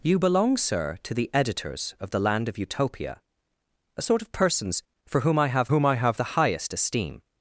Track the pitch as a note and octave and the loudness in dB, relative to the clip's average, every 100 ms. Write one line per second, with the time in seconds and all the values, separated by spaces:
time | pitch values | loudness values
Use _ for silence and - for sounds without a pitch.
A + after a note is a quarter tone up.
0 | D#3 F#3 F#3 F#3 A#3 C4 - F#2 D2+ F2 | 2 2 4 4 2 2 0 -2 -2 -6
1 | - A#2 A#2+ C#3 B2 - D2 C2+ - - | -6 -4 0 0 0 -2 -8 -10 -12 -10
2 | F#2+ G2+ G2+ G#2+ A#2 G2+ F#2+ - C3+ - | -4 0 2 0 -2 -4 -6 -2 -4 -4
3 | C#2 - _ _ _ _ _ _ _ - | -10 -10 _ _ _ _ _ _ _ -10
4 | - A#3 A3+ - F#3 - G2 E2+ _ _ | 0 0 0 0 2 2 -4 -6 _ _
5 | _ C#3+ C3+ D#3 C#3+ B2+ A#2+ D3+ C#3+ B2+ | _ 0 2 2 2 0 2 4 4 4
6 | A#2+ A#2 B2 - C#3+ D#2 - - - B2 | 2 0 -2 2 2 0 -4 -4 -2 -2
7 | D#2+ - _ _ | -4 -8 _ _